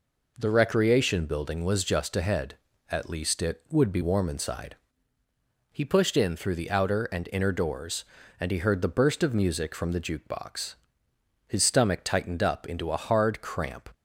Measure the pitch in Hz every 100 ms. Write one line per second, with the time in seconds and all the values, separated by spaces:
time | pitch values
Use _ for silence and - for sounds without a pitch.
0 | _ _ _ - 113 113 113 117 110 123
1 | - 95 78 73 76 80 87 101 - 87
2 | - 101 87 90 69 - _ _ _ 82
3 | - 82 78 - 82 - _ 156 120 90
4 | 85 98 90 71 - - - - _ _
5 | _ _ _ _ _ _ _ - 147 190
6 | 190 147 95 82 101 85 82 98 95 104
7 | 117 90 85 95 98 90 82 65 78 -
8 | - - - _ 90 92 104 95 87 98
9 | 143 - 165 113 95 80 78 - 85 87
10 | - 78 _ - - - - - _ _
11 | _ _ _ _ _ 104 - 139 110 85
12 | - 92 90 87 95 69 - 85 82 82
13 | - 110 110 107 - - 71 62 - _